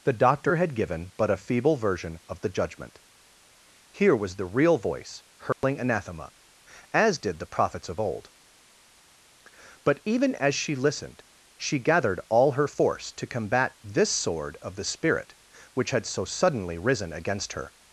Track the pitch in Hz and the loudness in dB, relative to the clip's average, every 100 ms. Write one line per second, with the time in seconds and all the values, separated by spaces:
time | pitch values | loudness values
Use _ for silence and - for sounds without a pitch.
0 | - 107 123 143 143 165 180 113 85 82 | 0 4 4 4 2 2 0 0 -2 -4
1 | 90 - 104 95 - 123 139 147 107 90 | -8 -2 0 0 0 2 2 2 0 -2
2 | 85 82 - 92 107 95 87 - 60 - | -6 -12 -12 -6 -4 -2 -4 -6 -18 -18
3 | _ _ _ _ _ _ _ _ _ - | _ _ _ _ _ _ _ _ _ 2
4 | 202 123 98 95 90 110 165 151 95 65 | 4 4 2 -4 -4 2 4 4 0 -4
5 | - - - _ - - 135 139 123 107 | -10 -18 -20 _ -6 -2 -2 0 0 0
6 | - 82 69 _ _ _ - - - 160 | -2 -12 -14 _ _ _ -20 -20 -2 2
7 | 220 175 101 82 92 - 98 92 - 87 | 2 2 -4 -4 -6 0 0 -2 -10 -4
8 | 104 57 - _ _ _ _ _ _ _ | -4 -6 -12 _ _ _ _ _ _ _
9 | _ _ _ _ - - - - - 139 | _ _ _ _ -20 -20 -20 -2 0 2
10 | 214 240 269 - 139 139 - 139 139 - | 0 2 0 2 0 0 -4 0 0 0
11 | 67 - _ _ _ - - 147 117 165 | -12 -16 _ _ _ -10 -4 0 4 4
12 | 117 90 - 113 139 131 147 - 135 - | 2 -2 2 4 6 4 -2 2 2 2
13 | - - 120 123 104 127 101 - 104 113 | -10 -10 -8 -6 0 0 0 -4 -4 0
14 | 214 - - 82 73 78 104 95 95 - | 0 0 -2 -4 -6 -10 -12 -8 -8 -2
15 | 160 123 - - _ - - - 123 127 | 0 0 -4 -20 _ -20 -8 -4 0 -2
16 | - - 92 - 185 127 87 85 107 127 | -2 -6 -6 2 2 2 -6 -2 0 0
17 | 90 80 85 101 - - 69 _ _ | -4 -6 -6 -6 -6 -10 -12 _ _